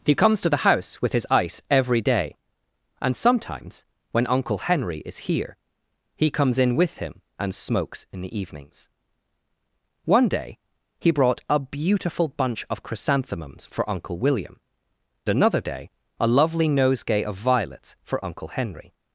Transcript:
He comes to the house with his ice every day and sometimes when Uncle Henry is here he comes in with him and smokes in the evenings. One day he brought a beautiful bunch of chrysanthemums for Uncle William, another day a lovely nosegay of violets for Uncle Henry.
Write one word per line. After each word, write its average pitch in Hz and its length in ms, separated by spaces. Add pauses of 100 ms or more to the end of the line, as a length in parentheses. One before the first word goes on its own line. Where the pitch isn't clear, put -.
He 147 120
comes 214 260
to 165 80
the 147 160
house 127 360
with 117 120
his 120 160
ice 101 400
every 123 320
day 101 340 (680)
and 127 120
sometimes - 720 (260)
when 120 160
Uncle 123 320
Henry 104 460
is - 240
here 139 280 (580)
he 151 160
comes 131 280
in 123 160
with 165 220
him - 240 (180)
and 95 160
smokes - 560
in 92 100
the 95 180
evenings. 73 500 (1160)
One 226 220
day 67 300 (420)
he 165 120
brought 127 380
a 147 100
beautiful 160 680
bunch 127 420
of - 140
chrysanthemums 98 880
for - 180
Uncle 90 300
William, 117 380 (720)
another 143 320
day 67 280 (300)
a 113 80
lovely 156 420
nosegay 131 540
of 104 120
violets 104 680
for - 220
Uncle 85 240
Henry. 107 440 (220)